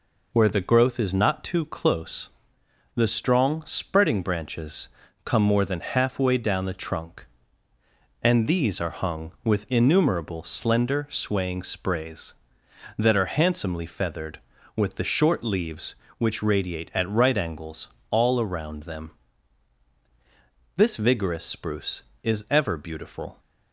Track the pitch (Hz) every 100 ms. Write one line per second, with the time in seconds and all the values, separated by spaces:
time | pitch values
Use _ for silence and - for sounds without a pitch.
0 | _ _ _ 113 107 101 - 117 123 -
1 | 98 95 104 - - 170 151 - 160 85
2 | 80 - - _ _ _ _ _ _ -
3 | 113 - - 123 131 160 - - - 196
4 | 190 107 90 87 80 - 78 - - _
5 | _ _ - 113 104 104 95 90 - 131
6 | 131 - 131 127 110 95 95 92 - 85
7 | 82 - - _ _ _ _ _ _ _
8 | _ _ 117 120 113 185 123 92 85 -
9 | 90 80 80 - 113 104 - 123 123 185
10 | 151 90 78 82 - - 117 117 120 143
11 | 143 - - 101 92 90 - - 95 87
12 | 80 78 - - _ _ _ - - -
13 | 110 104 92 - 175 175 95 85 85 -
14 | 90 80 80 - _ _ - - 98 -
15 | - - 156 170 117 98 82 80 - -
16 | _ _ 113 - 107 101 90 82 82 95
17 | 90 107 131 110 85 78 80 78 - _
18 | _ 110 120 127 107 87 78 78 80 78
19 | 78 _ _ _ _ _ _ _ _ _
20 | _ _ _ _ _ _ _ - 233 -
21 | 110 120 95 82 - - 85 76 - -
22 | _ _ 113 107 - 147 131 82 80 78
23 | 78 - 80 - _ _ _